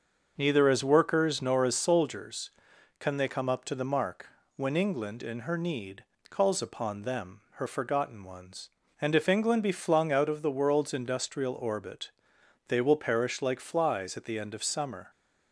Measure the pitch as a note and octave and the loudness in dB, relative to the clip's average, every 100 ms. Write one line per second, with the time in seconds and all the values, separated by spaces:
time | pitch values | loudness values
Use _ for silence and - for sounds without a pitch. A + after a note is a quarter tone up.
0 | _ _ _ - C#3+ C#3+ C#3 B2+ C3+ D3+ | _ _ _ -2 4 6 6 6 6 6
1 | D#3 D#3+ D#3+ C#3 B2+ C3 B2+ A#2+ - E3+ | 6 2 2 0 0 2 2 0 4 4
2 | D3 G2+ G#2+ - - _ _ - _ _ | 2 -4 -12 -12 -12 _ _ -20 _ _
3 | D3+ C#3+ C3+ - C3 B2+ - C3 C3 C#3 | -2 0 -2 0 -2 -2 -4 -6 -2 -2
4 | G2+ - - _ _ - C3+ D#3 G3+ D3 | -2 -6 -20 _ _ -6 -2 0 0 -2
5 | G#2 A2+ B2+ A#2 B2 E3+ E3+ C#3 G2 F#2+ | -6 -8 -8 -8 -6 -4 -4 -4 -8 -14
6 | _ _ - - G3 F#3+ - - A2 G2+ | _ _ -14 0 0 2 -6 -4 -6 -4
7 | A2 B2 F#2 G2+ _ - C3 - B2 C#3+ | -6 -6 -8 -16 _ -10 -6 -6 -2 -2
8 | C#3+ A2 F#2 F#2 F#2 - - _ _ _ | -2 -8 -14 -16 -16 -18 -18 _ _ _
9 | D3+ D#3 - G3 A3 A#3 G#3 F3 - D#3+ | 2 2 4 2 4 2 0 -2 2 2
10 | D#3+ C#3 D3+ D3+ D#3 C3+ C#3+ D3 C#3+ C3+ | 4 2 2 0 -2 0 2 2 0 -4
11 | B2 B2+ - - C3 B2+ A#2+ G#2+ F#2+ - | -4 -4 -4 -4 -4 -2 -4 -4 -6 -12
12 | - _ _ _ _ _ - B2 B2+ D3+ | -16 _ _ _ _ _ 0 2 4 4
13 | - A#2 B2 - C3+ C3 - E3 D#3+ G#2 | 4 0 0 -2 -4 -4 -4 0 0 -2
14 | F#2+ - - A2 G#2 G#2+ - - C#3+ F#2+ | -6 -10 -8 -8 -6 -6 -6 -4 -6 -10
15 | F#2+ _ _ _ _ | -16 _ _ _ _